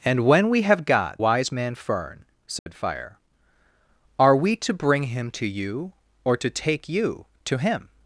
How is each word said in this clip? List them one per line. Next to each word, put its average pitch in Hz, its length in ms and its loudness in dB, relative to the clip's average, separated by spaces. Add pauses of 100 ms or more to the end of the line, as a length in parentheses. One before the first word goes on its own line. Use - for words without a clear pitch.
And 127 200 2
when 170 240 6
we 240 140 2
have 196 200 2
got 107 380 0
Wise 113 360 0
Man, 123 220 -6
Fern," 80 500 -8 (200)
said - 300 -14
Fire," 71 440 -8 (1000)
are 135 160 8
we 190 220 0
to - 160 -4
bring 143 320 0
him 120 260 -6
to - 160 -6
you, 101 460 -6 (320)
or 123 100 2
to 123 160 -2
take - 380 -4
you 170 360 -4 (200)
to 131 140 -2
him 208 300 -2 (160)